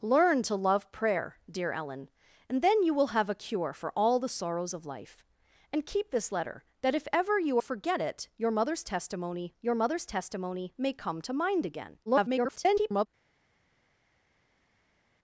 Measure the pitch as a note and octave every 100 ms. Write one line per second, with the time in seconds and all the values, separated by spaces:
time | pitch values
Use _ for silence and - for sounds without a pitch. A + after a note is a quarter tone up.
0 | G#3+ C4+ F4 C#4+ - G3+ F#3+ G3+ - -
1 | A3 F3+ - - - F3+ F3 C#3 D3+ C3+
2 | C3+ _ _ _ _ C4 E4+ A4 E4+ C#4+
3 | C4+ A3 G3+ G3+ - G#3 D#3 C#3 D#3+ -
4 | A3 B3 B3 - E3+ E3+ F3+ F3 D3+ B2+
5 | G2 - _ _ _ _ _ D4+ D4+ G4+
6 | G4+ A#3+ - F#3 - - _ _ C4 D4
7 | - E4 F#4 G#4 D#4+ A#3+ - A3 D#4+ F#4
8 | D#3 - - - A3+ G#3+ A#3 E4 - F#3
9 | - F#3 F3 F3 F3 _ A#3 A#3 A#3 E4+
10 | - - - F#3+ F3+ F#3 F3+ - C4+ -
11 | F#3 D#3+ G3+ C4+ F4 G4 G3 D3+ F#2+ D2+
12 | A3 A#3+ G3+ B3+ B3 - F#4 G#4 G#4+ G3
13 | A3 _ _ _ _ _ _ _ _ _
14 | _ _ _ _ _ _ _ _ _ _
15 | _ _